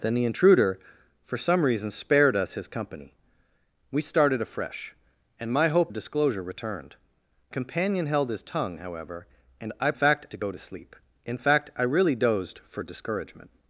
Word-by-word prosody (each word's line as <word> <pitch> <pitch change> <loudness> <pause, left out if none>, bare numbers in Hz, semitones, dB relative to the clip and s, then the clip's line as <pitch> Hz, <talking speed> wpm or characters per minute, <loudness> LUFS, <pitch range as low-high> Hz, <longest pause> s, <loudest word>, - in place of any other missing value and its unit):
Then 110 +2 -1
the 120 0 +1
intruder, 115 - +5 0.4
for - - -6
some 175 0 +2
reason, 110 -6 0
spared 145 +5 +4
us 95 -3 -1
his - - -7
company; 70 -2 -10 0.8
we 145 - 0
started 145 -5 +3
afresh, 110 - -7 0.4
and 115 +1 -5
my 155 +5 +4
hope 170 +1 +2
a - - -12
disclosure 140 -10 -1
returned. 90 - -9 0.5
Companion 170 +7 -2
held 145 -3 0
his 105 -4 -5
tongue, 85 -4 -5
however, 85 0 -11 0.3
and 110 - -8
I 145 +2 +2
fact 150 +1 +3
to - - -7
go 100 - -2
to 90 - -10
sleep; - - -14 0.3
in 120 +1 -4
fact 145 +3 +3
I 125 - 0
really 145 +3 +3
dozed 110 -6 0
for - - -8
discouragement. - - -8
125 Hz, 165 wpm, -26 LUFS, 100-150 Hz, 0.8 s, intruder